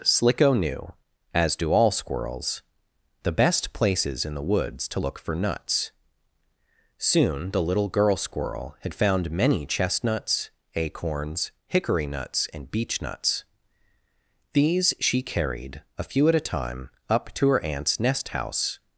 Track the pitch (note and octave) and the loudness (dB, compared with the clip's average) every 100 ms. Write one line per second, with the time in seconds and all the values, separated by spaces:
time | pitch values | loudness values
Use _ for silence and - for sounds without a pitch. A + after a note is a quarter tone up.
0 | - - A#2+ B2 C#3+ B2 D#2+ C2 - - | 2 4 2 6 4 4 0 -2 -10 -16
1 | _ _ _ F2 E2 - D#2+ F#2 A2+ - | _ _ _ 0 2 0 2 4 4 2
2 | - B1+ A1+ B1+ - - _ _ _ _ | -6 -6 -4 -6 -8 -10 _ _ _ _
3 | _ _ F#2 D#2+ C3+ - - - G#2 F#2 | _ _ -4 2 2 2 -4 0 0 2
4 | - B1+ D#2 D2 D2+ G2+ B1 B1+ - G2+ | -2 -4 -4 -4 0 0 0 -6 -6 -4
5 | C#2 - - E2 G2 - - - - _ | -4 -4 -4 -2 -2 -4 -4 -4 -4 _
6 | _ _ _ _ _ _ _ _ _ _ | _ _ _ _ _ _ _ _ _ _
7 | - E3+ A2 C#2 F#2 G2 E2+ F#2+ G2+ G#2 | 2 4 4 2 -2 0 2 2 2 4
8 | G#2 F#2+ - D#2 B1 A1+ C2 - F#2+ - | 4 4 -2 -4 -4 -4 -8 -8 -8 0
9 | G#2 F#2+ E2 E2 B2+ G2 C#2 - F#2 - | 2 2 0 0 2 2 0 -2 0 0
10 | A#2 A2 - - - _ _ - D#2+ - | 0 -2 -2 -4 -4 _ _ -4 -4 -2
11 | E2 D2+ D2+ D#2+ - _ _ F#3 F#3 F2+ | -4 -2 -4 -4 -8 _ _ -2 2 0
12 | C#2+ C#2 - - - D2+ C2+ A2 A#2 - | 0 -4 -4 -4 -4 -8 -4 -4 -2 -4
13 | C2 - - - - _ _ _ _ _ | -6 -4 -4 -4 -10 _ _ _ _ _
14 | _ _ _ _ _ C#3 D3+ F3+ F3+ - | _ _ _ _ _ 2 2 2 0 -2
15 | - B2+ B2+ - C#2+ A#1+ C2 C#2 _ - | -2 -2 -2 -2 -2 -4 -8 -12 _ -10
16 | - C3+ D3+ D#3+ - D#2 A#1+ B1+ C2+ _ | -2 2 4 4 0 -4 -4 -6 -12 _
17 | _ A2+ - - C#3 C3+ D#2+ C#2+ D#2 - | _ 0 0 0 2 2 0 -4 -4 0
18 | A#2+ C3+ - C2+ A1 - - - _ | 0 -2 -4 -6 -4 -4 -6 -8 _